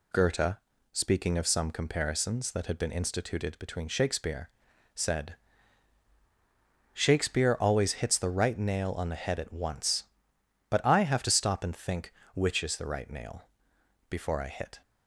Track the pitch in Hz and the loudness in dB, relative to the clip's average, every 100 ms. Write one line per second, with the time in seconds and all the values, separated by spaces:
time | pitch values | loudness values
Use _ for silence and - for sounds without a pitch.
0 | _ - 87 - 82 101 _ _ _ - | _ 4 4 4 0 0 _ _ _ -6
1 | - 95 90 85 82 85 82 - 82 87 | 2 2 4 0 2 0 0 -2 -4 -2
2 | 76 78 - 120 127 - 85 82 82 82 | -2 -2 -2 -4 -4 -6 -4 -2 -2 -2
3 | 87 - - 82 80 - - 90 80 - | -2 -4 -4 -4 -4 -8 -10 -8 -4 0
4 | 135 - 82 71 78 _ _ _ _ - | 0 0 -4 -6 -10 _ _ _ _ -4
5 | - 80 78 - _ _ _ _ _ _ | -2 -2 -4 -14 _ _ _ _ _ _
6 | _ _ _ _ _ _ _ _ _ - | _ _ _ _ _ _ _ _ _ 0
7 | - 147 - 127 127 120 101 107 98 - | 4 4 4 2 4 4 4 6 4 0
8 | 117 - 90 92 120 107 101 98 95 - | 0 0 0 2 0 2 0 0 -2 -2
9 | 87 82 - 85 - 82 82 69 - - | -4 -4 -2 -4 -4 -4 -4 -2 -2 -2
10 | - _ _ _ _ _ _ 107 - 175 | -4 _ _ _ _ _ _ 0 4 4
11 | 170 131 - - 107 95 90 85 - 90 | 4 0 2 2 2 -2 -4 -6 -4 -4
12 | - _ - - 92 - 78 - 80 71 | -6 _ -12 -2 0 0 -4 -6 -4 -6
13 | 58 69 57 - _ _ _ _ _ _ | -6 -10 -10 -14 _ _ _ _ _ _
14 | _ 87 - 73 67 - - - _ _ | _ -6 -2 -4 -4 -8 -10 -12 _ _